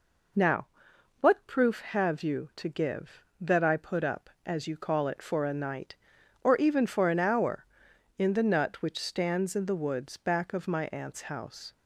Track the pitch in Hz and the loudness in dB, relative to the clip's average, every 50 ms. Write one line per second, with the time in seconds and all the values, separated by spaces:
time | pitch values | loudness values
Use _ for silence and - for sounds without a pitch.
0 | _ _ _ _ _ _ _ 202 185 170 139 - - _ _ _ - - _ _ | _ _ _ _ _ _ _ 4 4 4 4 2 -2 _ _ _ -20 -20 _ _
1 | _ _ _ _ - 311 381 - _ - - 262 254 240 214 - - - - 208 | _ _ _ _ 4 4 4 4 _ -6 2 4 4 4 2 -2 -10 -4 0 0
2 | 190 175 156 151 - 156 143 131 143 - _ - - 165 - - 160 135 98 - | 2 2 0 -2 -2 -2 -2 -2 -4 -8 _ -8 -8 -6 -2 -2 -2 -2 -2 -6
3 | - - - - _ _ _ _ 180 156 180 170 165 160 156 151 - - 196 170 | -10 -14 -20 -20 _ _ _ _ 0 2 2 4 4 2 2 0 -2 -4 -4 -2
4 | 160 143 - - _ - _ _ _ - 175 156 - 165 156 156 - - 160 151 | -2 -2 -4 -6 _ -20 _ _ _ -4 -4 -4 -4 -6 -8 -8 -4 -2 0 0
5 | 143 139 - - - - 175 156 147 143 143 143 143 139 135 131 - _ - _ | 0 -2 -4 -6 -6 -2 -2 0 0 0 -2 -4 -4 -6 -6 -8 -10 _ -18 _
6 | _ _ _ _ _ _ _ _ _ - - - 294 311 294 277 247 - - 208 | _ _ _ _ _ _ _ _ _ 2 4 4 4 2 4 2 0 2 2 2
7 | 190 170 165 175 175 196 233 240 185 127 - - _ _ _ _ - - _ _ | 2 4 4 2 2 2 2 2 0 0 -2 -6 _ _ _ _ -20 -20 _ _
8 | _ _ _ - 196 196 196 226 226 220 185 156 139 - - - - 160 _ - | _ _ _ -2 0 0 2 2 2 2 2 2 2 0 -4 -4 -6 -6 _ -6
9 | - - - - 175 175 175 180 190 185 - 208 190 185 196 165 151 143 135 127 | -10 -6 -4 -2 -2 0 0 0 -2 -2 -2 -4 -2 -2 -2 -2 -2 -2 -2 -4
10 | 135 - - - _ 185 175 170 175 - - 180 - 190 170 160 156 - - 139 | -6 -10 -18 -8 _ -2 0 0 -2 -4 -6 -6 -4 -2 -2 -2 -2 -4 -6 -8
11 | 139 135 - - - - 151 123 110 - - - - - _ _ _ | -10 -10 -12 -14 -12 -10 -8 -8 -10 -12 -14 -16 -16 -16 _ _ _